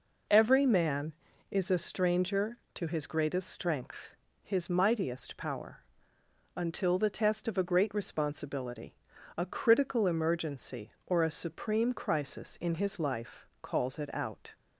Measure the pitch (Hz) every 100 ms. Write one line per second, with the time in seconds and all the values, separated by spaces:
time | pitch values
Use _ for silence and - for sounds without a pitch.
0 | _ _ _ 208 220 262 277 196 165 143
1 | 151 - _ _ _ 196 185 180 - -
2 | 180 175 180 196 214 240 _ - 160 160
3 | - 160 156 175 - - 175 143 127 -
4 | - - _ _ - 190 175 175 202 233
5 | 147 127 - - 165 131 113 - _ _
6 | _ _ _ _ _ - 170 - 180 185
7 | 214 - 214 214 - 180 185 180 208 208
8 | - - 147 147 147 139 123 120 - _
9 | _ - - - 180 - - 233 269 240
10 | 196 165 160 170 156 139 - 120 104 _
11 | - 175 160 - 170 - - 214 240 247
12 | - 156 143 - - - 175 160 202 -
13 | 151 117 117 - - _ - 156 127 -
14 | 147 - 120 - - - _